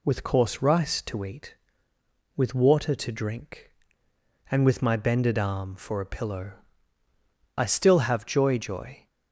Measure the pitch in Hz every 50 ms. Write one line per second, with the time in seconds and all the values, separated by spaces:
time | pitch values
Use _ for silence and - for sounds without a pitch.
0 | _ 151 127 - - - - 131 120 - - - 131 139 160 175 156 - - -
1 | - - - 107 98 98 104 147 - - - _ _ _ _ _ _ _ _ _
2 | _ _ _ _ _ _ _ - 131 117 - 127 123 135 151 147 - - 139 -
3 | - 123 113 - 110 107 110 120 147 _ - - - _ _ _ _ _ _ _
4 | _ _ _ _ _ _ _ _ _ _ 135 135 135 131 127 - 131 117 113 110
5 | 104 120 117 123 120 120 110 110 101 98 98 98 95 98 92 - - - 107 101
6 | 95 - - - 117 107 98 92 92 98 95 - _ _ _ _ _ _ _ _
7 | _ _ _ _ _ _ _ _ _ _ _ - 127 - - - - 190 185 165
8 | 117 113 120 110 - - - 143 135 135 131 117 - - 98 - - 120 139 -
9 | _ _ _ _ _ _